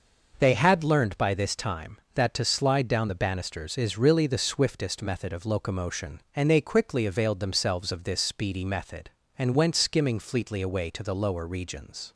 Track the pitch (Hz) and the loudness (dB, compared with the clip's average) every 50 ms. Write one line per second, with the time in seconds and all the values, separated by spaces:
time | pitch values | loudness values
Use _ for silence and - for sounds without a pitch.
0 | _ _ _ _ _ _ - - 143 131 123 98 143 180 196 165 156 151 156 147 | _ _ _ _ _ _ -2 4 4 4 6 6 6 6 6 4 4 4 4 4
1 | 123 101 - - 120 98 98 90 101 98 - - - 113 87 80 78 - 107 - | 4 2 0 0 0 0 2 0 0 -2 -2 -4 -4 -4 -4 -6 -8 -14 -16 -18
2 | _ _ _ - 123 117 _ - 117 - - - 139 131 135 139 131 104 123 110 | _ _ _ 0 0 0 _ -2 0 0 0 2 2 2 2 2 2 2 0 0
3 | 113 107 92 87 107 95 95 92 87 - - 85 78 - - 139 120 101 87 104 | 0 -2 -2 -2 0 0 0 -2 -6 -6 -8 -10 -8 -6 -4 -2 -2 -2 0 4
4 | 120 147 165 165 156 135 131 - - - - - 139 123 - - 104 92 - - | 4 6 6 6 2 0 0 -2 -2 -2 2 2 0 0 0 -6 -6 -6 -6 -4
5 | 107 101 92 - - 92 90 87 87 110 107 101 - - 98 92 87 85 - - | -4 -4 -4 -4 -4 -6 -6 -6 -2 -2 -2 -2 -2 -2 -2 -2 -2 -4 -4 -6
6 | - 80 - - _ _ _ 143 143 151 160 156 - - - 220 220 - - 127 | -8 -8 -12 -14 _ _ _ 0 2 4 4 4 2 4 0 0 0 2 -2 0
7 | 110 101 85 117 110 110 104 90 101 95 92 - - 107 92 90 95 - 98 85 | 0 0 0 0 0 0 0 -2 -4 -2 -2 0 0 0 -2 -2 -4 -6 -6 -6
8 | 85 98 90 - - - - - 110 98 92 95 92 95 98 90 - - - - | -4 -4 -2 -2 -2 -4 -2 -4 -4 -4 -2 -4 -2 -2 -4 -4 -4 -8 -14 -14
9 | - - _ _ _ _ _ - 131 123 123 147 160 170 160 - - - - 160 | -14 -16 _ _ _ _ _ -2 0 2 4 4 4 4 2 0 0 2 2 2
10 | 151 135 117 104 - - - 123 107 - 107 98 92 92 92 95 85 82 - - | 2 2 0 -2 -4 -2 -2 -2 -2 -2 -4 -2 -2 -2 -2 -2 -4 -4 -6 -8
11 | 101 104 95 95 104 101 92 85 82 82 92 92 87 - - 73 62 - - - | -6 -4 -2 0 0 0 -2 -2 -4 -4 -6 -6 -6 -6 -10 -12 -12 -14 -14 -14
12 | - - _ | -14 -14 _